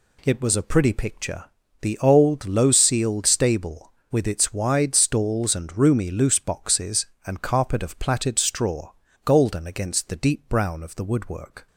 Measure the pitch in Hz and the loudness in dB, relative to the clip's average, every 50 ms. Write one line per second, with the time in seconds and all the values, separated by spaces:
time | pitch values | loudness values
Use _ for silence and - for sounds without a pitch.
0 | _ _ _ _ - 135 123 - 127 117 104 104 95 _ - 160 147 123 101 - | _ _ _ _ -2 -2 -2 0 0 -2 -2 -2 -2 _ 2 4 4 4 0 0
1 | - 107 - - - - 87 - - _ _ _ _ _ _ _ - 110 107 - | -4 -6 -8 -8 -10 -10 -10 -10 -14 _ _ _ _ _ _ _ -6 -6 -4 2
2 | - 135 139 147 147 151 151 139 - 98 95 110 123 135 127 - - - 131 117 | 4 6 8 8 6 6 2 -4 -6 -2 2 2 4 4 4 4 4 4 2 0
3 | 113 113 104 104 98 - - - 123 123 117 104 90 85 78 76 - _ _ _ | 0 -2 -2 -2 0 0 2 2 2 2 2 0 -4 -8 -12 -14 -18 _ _ _
4 | _ _ - 113 98 107 101 - - - - 104 107 123 135 143 147 139 139 - | _ _ -4 -2 -2 -2 -2 -2 -2 -4 -2 -4 -2 0 2 0 0 0 2 0
5 | - - - 113 104 107 110 113 117 113 - 90 85 82 82 101 135 156 147 117 | 0 2 0 -2 0 0 -2 -2 -2 -4 -4 -4 -6 -8 0 2 4 4 4 4
6 | 95 87 90 107 131 139 - - _ - 87 - - - - - 87 95 107 - | 0 -2 0 0 0 2 0 -2 _ -6 -8 -6 -4 -4 -4 -4 -4 -4 -4 -6
7 | - _ _ _ _ - 95 - - - 123 131 131 - - 117 95 85 - - | -6 _ _ _ _ -10 -8 -8 -4 -2 0 0 0 0 -2 -4 -4 -8 -8 -6
8 | - - 127 117 - 131 117 - - - - - 123 98 82 73 - - _ _ | -4 -4 -4 -2 -2 -2 -2 -2 -2 -2 -2 -2 -4 -4 -4 -6 -10 -16 _ _
9 | _ _ _ _ _ - 135 156 139 110 - 85 82 87 90 - 98 90 82 - | _ _ _ _ _ 4 4 4 4 2 -2 -6 -10 -8 -6 -6 -6 -4 -4 -6
10 | - - - - - 143 151 - _ _ - 113 104 90 82 80 80 80 - - | -6 -6 -8 0 0 0 0 0 _ _ 0 0 0 -2 -4 -8 -12 -12 -10 -10
11 | 95 98 117 120 101 - 82 80 80 - _ - - _ _ | -6 -4 -4 -4 -4 -8 -12 -12 -12 -16 _ -20 -20 _ _